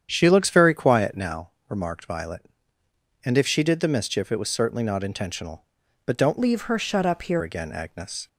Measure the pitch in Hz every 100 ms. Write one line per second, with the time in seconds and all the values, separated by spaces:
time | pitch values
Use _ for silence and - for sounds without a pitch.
0 | - - 170 196 185 180 170 156 143 120
1 | 101 95 92 80 85 _ _ 104 85 80
2 | - 82 80 85 _ _ _ _ _ _
3 | _ _ 131 127 131 - 156 165 165 135
4 | - - 95 110 101 - 117 117 113 98
5 | 98 - 95 - 85 80 _ _ _ _
6 | - 123 139 - 247 233 - 226 - 202
7 | 180 170 - 170 117 87 80 80 80 -
8 | 85 - -